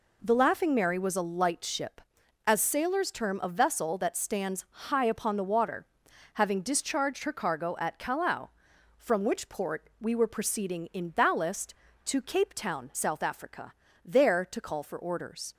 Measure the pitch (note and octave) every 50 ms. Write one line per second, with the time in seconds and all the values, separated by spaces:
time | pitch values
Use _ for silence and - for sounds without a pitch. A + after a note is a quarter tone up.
0 | _ _ _ _ - G3 A#3 A#3+ B3+ D4 F#4+ - F#4+ D#4+ C#4 A#3+ F#3+ E3+ F3 F#3
1 | F#3+ F#3+ F3 F#3 F3 E3+ E3+ F3 F3+ F3 F3 - - - - - D3 - _ -
2 | - _ _ _ _ _ _ _ _ A3 A3 - - - - D4 D#4+ F4+ F#4+ G4
3 | F#4+ - - - A#3 G3+ G3 G3 - F#3 F3 F3 B3+ D#4+ - - D#3+ D#3+ F#3+ F#3+
4 | F#3+ E3+ - - - - A3+ G3+ F#3+ F#3+ F#3+ - - _ _ - - - C#4+ C4+
5 | A#3 A3+ A3 - - A3 G#3 G3+ F#3+ F#3 G#3 A#3 A3+ F3+ - - - _ _ _
6 | _ - - - - - _ - G#3+ F#3+ G3+ F#3+ E3+ B3 D4 - - - - D4+
7 | C#4 C#4+ C4 - - D4 D4 - - F3+ E3 D3 E3 E3+ F3 - E3 E3 - _
8 | - - B3+ D4+ F4+ D#4+ E3 B2 A#2+ - _ _ _ _ _ _ _ _ _ _
9 | - - A#3 G3 G3 A#3+ F4 - - _ - - F#3+ D#3 D#3 - _ _ _ _
10 | A3 A3 A#3 A#3 A3+ G#3+ - - G#3 - - A3+ G3+ F3+ F3+ E3+ E3 - - F#3+
11 | F3 E3+ D#3+ - B3 F4 F4+ A3+ D#3+ E3 G3+ - - - - _ _ - _ _
12 | _ - - C4+ - - - F#4 G4 - - - - G3 D#3+ C#3 B2 C#3 _ -
13 | - F3+ D#3 - F3+ D#3 C#3+ - - - - - B2 B2 - _ _ _ _ _
14 | _ F3 E3 B3+ D4 A#3 F3+ F3 F#3 - - A#3 - - D#3 D3+ C#3+ - - -
15 | - F3 F3 E3 D3 - - - - - -